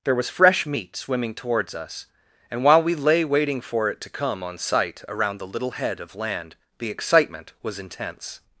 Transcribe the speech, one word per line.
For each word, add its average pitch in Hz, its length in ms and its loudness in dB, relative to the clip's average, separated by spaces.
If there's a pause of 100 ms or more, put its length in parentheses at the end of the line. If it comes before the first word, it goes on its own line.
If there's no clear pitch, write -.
There 131 120 2
was 120 140 0
fresh 185 360 6
meat 131 300 -6
swimming 123 400 -4
towards 113 400 -2
us, 82 320 -10 (420)
and 123 140 -4
while 151 180 8
we 165 140 0
lay 156 280 2
waiting 143 380 0
for 110 280 -2
it - 120 -8
to - 80 -14
come 117 320 -4
on 90 160 -8
sight - 500 -2
around 104 300 -2
the 95 100 -8
little 117 240 -4
head 110 280 -4
of 87 160 -14
land 95 400 -6 (240)
the 117 100 -6
excitement 104 720 2
was 104 160 -6
intense. 92 640 -10 (180)